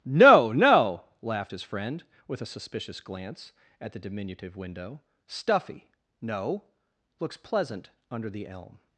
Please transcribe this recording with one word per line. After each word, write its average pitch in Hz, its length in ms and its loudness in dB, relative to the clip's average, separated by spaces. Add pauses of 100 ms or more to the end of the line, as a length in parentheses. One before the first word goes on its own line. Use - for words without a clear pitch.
"No, 151 480 8
no," 139 520 4 (180)
laughed 107 320 -4
his 92 120 -12
friend, 110 420 -8 (220)
with 131 140 -8
a 113 60 -8
suspicious - 540 -12
glance 95 520 -12 (280)
at 113 120 -12
the - 60 -12
diminutive 95 580 -10
window. 92 440 -12 (260)
"Stuffy. - 640 -4 (300)
No. 113 420 -6 (560)
Looks 160 180 -10
pleasant 120 540 -6 (200)
under 113 200 -8
the 101 160 -12
elm." 92 320 -18 (200)